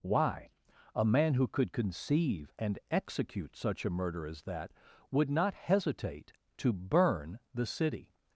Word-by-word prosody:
Why, - - +1 0.5
a 110 - +3
man 145 +7 +5
who 130 +1 +5
could 130 +1 0
conceive 105 - 0
and 105 -2 -2
execute - - -2
such - - -3
a - - 0
murder 85 -2 -3
as 80 +1 -9
that - - -6 0.4
would 145 +1 +3
not 170 +7 +3
hesitate 195 +2 -1 0.2
to 125 - +2
burn 95 - +3 0.2
the 120 -1 -1
city. 155 +7 -2
120 Hz, 145 wpm, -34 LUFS, 90-155 Hz, 0.5 s, man